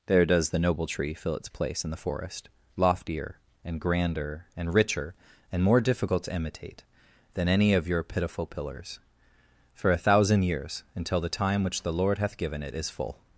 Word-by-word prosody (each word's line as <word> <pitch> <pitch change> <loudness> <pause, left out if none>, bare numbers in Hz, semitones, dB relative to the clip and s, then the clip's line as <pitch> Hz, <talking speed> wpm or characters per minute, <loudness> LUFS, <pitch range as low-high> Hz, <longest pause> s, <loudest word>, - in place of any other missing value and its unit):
There 90 -2 +7
does 85 -2 +4
the 80 - -1
noble 85 -1 +1
tree 75 +1 -3
fill 90 - -4
its - - -9
place - - -3
in 80 - -5
the 80 - -6
forest, - - -7 0.3
loftier, 90 -3 0 0.2
and 85 -2 -6
grander, 85 -2 -1
and 85 -1 -4
richer, 110 +1 +2 0.4
and 90 - 0
more 115 +6 +7
difficult 110 -7 0
to - - -5
imitate, 80 -3 -7 0.5
than 90 - -1
any 100 +3 +5
of 90 -3 +2
your 85 -2 0
pitiful - - -4
pillars, - - -9 0.7
for 90 - +2
a 90 - +4
thousand 100 +2 +5
years, 85 -3 -3
until 90 0 -1
the 85 - -3
time 100 +2 +1
which 95 -2 -1
the 85 - -2
Lord 95 +4 +1
hath 105 0 -2
given 75 -3 -4
it 70 - -8
is 80 -1 -3
full. - - -7
90 Hz, 190 wpm, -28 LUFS, 80-95 Hz, 0.7 s, There